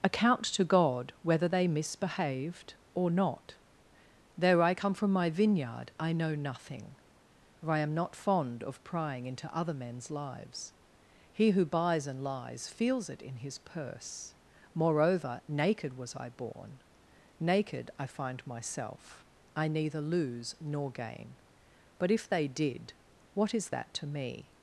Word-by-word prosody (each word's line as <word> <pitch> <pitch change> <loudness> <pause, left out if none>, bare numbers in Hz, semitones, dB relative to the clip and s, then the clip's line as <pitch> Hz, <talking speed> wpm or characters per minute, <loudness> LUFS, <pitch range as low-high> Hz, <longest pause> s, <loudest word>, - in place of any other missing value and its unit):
account 235 +5 +5
to 200 -3 +3
God 165 -9 +5
whether 170 +1 +4
they 180 0 +4
misbehaved 155 -1 -2 0.2
or 175 0 +3
not; 185 0 0 0.8
though 180 0 +7
I 170 +1 +7
come 200 +2 +1
from 200 +1 +2
my 180 -3 +4
vineyard, 175 - +2
I 160 +1 0
know 160 -2 +1
nothing; 140 -4 -8 0.6
for 160 - -4
I 155 - +4
am 150 0 0
not 170 +3 -1
fond 150 - +1
of 135 -1 -9
prying 150 -8 -4
into 130 +5 -8
other 170 +1 -1
men's 125 -3 -9
lives; 145 -3 -8 0.6
he 220 0 +6
who 190 -2 +5
buys 165 -2 +2
and 135 -1 -7
lies 135 -3 -6
feels 240 -3 0
it - - -10
in 130 -1 -11
his 135 +2 -9
purse; - - -9 0.4
moreover, 160 -3 +3
naked 150 -2 +1
was 125 -2 -9
I - - -8
born, - - -11 0.6
naked 185 +5 +1
I 140 - -4
find 130 -2 -7
myself, 115 -3 -8 0.3
I 155 +1 +1
neither 155 0 -1
lose 140 -8 -1
nor 145 -3 -3
gain; 115 - -10 0.6
but 180 +2 +2
if 225 - +3
they 165 -7 +2
did, 140 0 -3 0.4
what 210 +1 +2
is 220 -5 0
that - - -5
to 155 - -3
me 140 -4 -7
155 Hz, 150 wpm, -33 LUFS, 135-180 Hz, 0.8 s, though